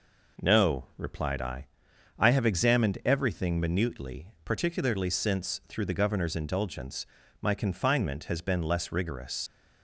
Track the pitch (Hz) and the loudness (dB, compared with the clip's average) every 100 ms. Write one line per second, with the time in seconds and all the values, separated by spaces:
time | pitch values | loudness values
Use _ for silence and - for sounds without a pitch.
0 | _ _ _ - 90 110 92 67 - - | _ _ _ -2 4 6 6 2 -6 -10
1 | - - 71 69 64 65 - _ _ _ | -10 -4 -4 -2 -4 -6 -10 _ _ _
2 | _ - 113 135 117 87 120 120 110 - | _ 2 4 4 2 4 4 4 2 2
3 | - 139 135 - 90 85 82 90 117 - | 0 2 0 0 0 2 2 2 0 -2
4 | 67 65 82 - - 110 170 170 135 101 | -8 -8 -12 -18 -6 -2 -2 0 0 0
5 | 92 - 107 98 92 - - - 98 95 | 0 0 0 0 -2 -10 -8 -4 -2 0
6 | 101 101 85 80 78 92 104 - 65 - | 0 2 0 -2 -2 -2 -2 -6 -8 -10
7 | - - _ _ 107 101 101 - 127 143 | -14 -18 _ _ -2 0 -2 0 0 2
8 | 85 69 - 85 - 90 80 85 - 87 | 0 -4 -4 -4 0 0 2 0 0 -4
9 | 82 65 62 - - _ _ _ | -4 -6 -8 -10 -10 _ _ _